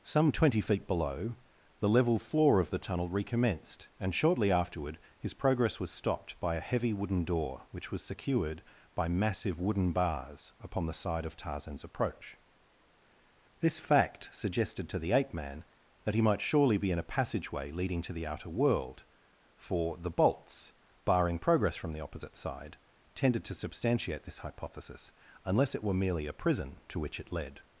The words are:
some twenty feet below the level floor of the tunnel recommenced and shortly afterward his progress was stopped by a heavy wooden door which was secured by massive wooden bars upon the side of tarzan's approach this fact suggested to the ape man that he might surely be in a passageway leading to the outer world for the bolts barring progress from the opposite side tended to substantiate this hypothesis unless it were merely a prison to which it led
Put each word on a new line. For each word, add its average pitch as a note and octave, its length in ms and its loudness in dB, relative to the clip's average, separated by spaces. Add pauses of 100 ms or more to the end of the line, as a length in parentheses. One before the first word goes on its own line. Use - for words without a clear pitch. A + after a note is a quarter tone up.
some D#3 280 4
twenty B2 300 4
feet G2 260 0
below E2+ 480 0 (440)
the G2+ 100 2
level A#2 280 6
floor C#3+ 420 4
of F2 120 2
the F#2 80 -2
tunnel F2+ 280 -2
recommenced G2+ 840 0 (100)
and F#2 160 0
shortly C#3+ 360 4
afterward E2+ 460 0 (220)
his - 160 -6
progress B2 440 2
was F2+ 120 -2
stopped - 480 -4
by E2+ 160 0
a D#2+ 120 -4
heavy A#2+ 240 0
wooden G2 320 0
door D#2+ 460 -2
which - 220 -8
was F#2+ 120 -4
secured F2+ 600 -2 (320)
by E2+ 120 0
massive F#2 520 0
wooden F#2 340 2
bars D2+ 680 -2
upon F2+ 280 -4
the D#2+ 60 -4
side E2 320 -2
of D#2+ 120 -8
tarzan's D2 460 -8
approach - 520 -6 (1200)
this E3 180 2
fact - 540 2
suggested G2+ 580 -2
to - 80 -4
the E2 140 -2
ape C3 240 2
man D2 300 -8 (380)
that G#2 120 -2
he A2+ 60 4
might G#2+ 200 4
surely C#3 360 4
be F#2+ 120 0
in E2+ 100 2
a E2 100 -6
passageway E2 600 -4
leading F2 320 -2
to E2+ 120 -8
the E2 120 -6
outer D2+ 240 -6
world E2 560 0 (500)
for E2+ 420 -2
the E2+ 140 -4
bolts - 600 0 (340)
barring F2 320 4
progress A#2+ 380 2
from E2 180 -6
the D#2 80 -6
opposite - 340 -10
side C#2+ 420 -6 (360)
tended A#2 300 2
to - 100 -6
substantiate F#2 680 -2
this - 160 -10
hypothesis - 720 -10 (340)
unless A2 300 2
it - 80 -6
were G#2 100 0
merely F#2 320 0
a D2 80 -6
prison F2 540 -2
to - 120 -6
which D2+ 200 -4
it - 120 -12
led D2 300 -6 (200)